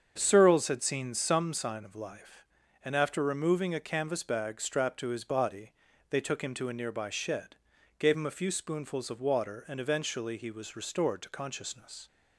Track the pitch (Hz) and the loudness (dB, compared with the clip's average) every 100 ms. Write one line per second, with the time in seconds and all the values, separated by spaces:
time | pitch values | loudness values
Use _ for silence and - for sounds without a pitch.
0 | _ - - 202 190 165 - 127 - 139 | _ -2 6 10 10 8 4 -2 -2 -4
1 | 127 117 - 165 170 156 123 110 101 104 | -4 -4 2 2 2 -4 -6 -8 -10 -10
2 | 104 - - - _ _ _ _ 135 143 | -10 -12 -20 -20 _ _ _ _ -4 0
3 | 143 - 143 139 160 180 185 160 - 160 | 2 2 0 0 2 2 2 -4 -2 -4
4 | 156 170 - 117 110 110 - 139 131 - | -2 -6 -2 -2 -2 -6 -2 0 0 -2
5 | 127 120 - 131 117 98 107 _ _ _ | -6 -6 -2 0 0 -2 -16 _ _ _
6 | _ 139 131 151 143 123 127 120 117 113 | _ -2 0 -4 -4 -4 -6 -4 -6 -4
7 | 104 - - 135 - - _ _ _ _ | -6 -4 -4 -4 -6 -20 _ _ _ _
8 | 151 156 151 - 185 - - 156 143 135 | 4 4 -2 -2 -2 -2 -6 -8 -4 -6
9 | 120 117 135 131 101 107 - 131 127 151 | -6 -2 2 2 2 -8 -8 -6 0 0
10 | 156 131 113 113 120 110 104 113 - - | 0 -4 -4 -6 -8 -8 -12 -10 -6 0
11 | 156 98 - - 139 - - - - - | 0 0 -10 -10 -10 -8 -10 -12 -16 -18
12 | - _ _ | -20 _ _